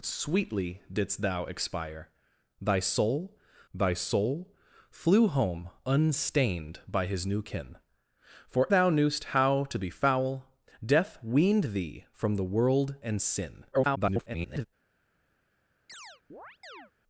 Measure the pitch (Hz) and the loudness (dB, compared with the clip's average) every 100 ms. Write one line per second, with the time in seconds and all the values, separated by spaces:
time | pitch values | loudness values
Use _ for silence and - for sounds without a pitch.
0 | - - - 185 - 101 90 92 - 101 | -8 -6 0 0 0 -2 -4 -6 -6 -4
1 | 101 - 101 90 80 85 - 87 80 80 | -2 -2 -2 -2 -6 -6 -6 -6 -6 -10
2 | 78 _ _ _ _ _ 98 95 - - | -14 _ _ _ _ _ 0 0 0 0
3 | 107 139 185 _ _ _ _ 92 95 87 | 2 0 -4 _ _ _ _ -2 0 0
4 | - 107 110 156 180 _ _ _ _ - | 0 0 0 -2 -8 _ _ _ _ -2
5 | 170 208 220 139 98 85 87 - - 139 | 4 6 6 2 0 -2 -10 -10 0 2
6 | 156 147 - 147 123 87 76 82 - 98 | 2 0 -2 0 0 0 -6 -14 -4 -2
7 | 92 95 98 101 104 92 64 - _ _ | 0 -2 -2 -4 -4 -8 -8 -18 _ _
8 | _ _ _ - - 254 - 190 185 151 | _ _ _ -20 -4 0 4 4 4 4
9 | 147 - - 135 135 139 139 104 92 - | 2 0 -2 2 4 2 0 -4 -6 0
10 | 139 131 131 135 - _ _ - 110 147 | 2 2 0 -4 -12 _ _ -14 2 2
11 | 185 - 113 127 185 214 139 101 82 55 | 2 -8 0 4 4 4 2 -2 -4 -10
12 | - _ 107 101 92 104 127 135 139 139 | -20 _ 0 0 0 2 4 2 0 -4
13 | 117 104 - - 82 53 - - 143 139 | -4 -2 -2 -4 -6 -10 -2 0 0 2
14 | 98 98 - 101 85 147 113 _ _ _ | 0 0 -4 -8 -6 -6 -8 _ _ _
15 | _ _ _ _ _ _ _ _ _ - | _ _ _ _ _ _ _ _ _ -20
16 | 880 659 _ 254 523 - 719 427 339 _ | -20 -20 _ -18 -18 -18 -18 -18 -20 _